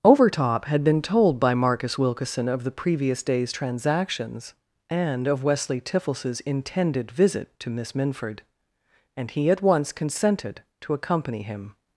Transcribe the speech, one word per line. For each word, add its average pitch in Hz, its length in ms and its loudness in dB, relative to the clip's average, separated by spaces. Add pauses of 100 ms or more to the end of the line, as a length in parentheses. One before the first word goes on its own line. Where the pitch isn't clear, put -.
Overtop 190 600 6
had 147 180 0
been 151 200 4
told 185 360 4
by 123 140 4
Marcus 123 460 0
Wilkeson 127 500 -2
of 127 160 -2
the 127 80 -4
previous 139 500 -2
day's 123 300 -2
transactions, 123 1040 -4 (340)
and 151 380 -2
of 139 160 0
Wesley 139 380 -2
Tiffles's 127 640 -4
intended 139 680 -2
visit - 480 0
to - 120 -8
Miss 117 260 -6
Minford; 131 480 -4 (720)
and 123 160 -8
he 147 180 2
at 190 120 2
once 170 300 2
consented 165 720 -2 (200)
to - 120 -4
accompany 139 480 -2
him. 101 320 -10 (220)